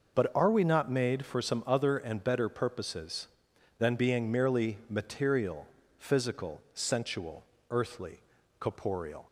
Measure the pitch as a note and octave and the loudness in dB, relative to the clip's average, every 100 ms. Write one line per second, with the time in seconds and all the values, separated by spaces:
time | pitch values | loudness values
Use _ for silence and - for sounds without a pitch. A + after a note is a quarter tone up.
0 | _ - B2+ C#3 F#3 A3+ E3+ D#3+ D3 C3 | _ 0 2 4 4 4 4 4 2 0
1 | B2 C3 C3+ B2+ - A#2 A#2 C3 C#3 C#3 | 2 0 -2 -4 -2 -2 2 2 4 0
2 | A#2+ A2 B2 B2 G#2+ - B2 - G2+ F2+ | -2 -2 0 0 -2 0 -2 -2 -8 -8
3 | D#2 - - _ _ _ _ _ A#2 A#2+ | -8 -12 -12 _ _ _ _ _ 0 4
4 | B2 B2 A2+ A#2+ C3 B2+ A2+ G2+ - G#2 | 2 2 2 2 2 2 0 -4 -4 -4
5 | - - C#3 C3+ G2 D#2 - _ _ _ | -4 -2 2 2 0 -6 -14 _ _ _
6 | - C#3 A#2+ - F2 D2+ _ - - A#2+ | 0 2 2 -6 -8 -10 _ -8 -2 -2
7 | A#2 - E2 D2+ _ _ _ A#2+ A#2 - | -2 -6 -8 -12 _ _ _ -2 -2 -6
8 | F2+ - _ _ _ _ A#2+ - G#2+ F#2 | -12 -14 _ _ _ _ -6 -4 -4 -4
9 | D#2+ D2+ - | -6 -10 -16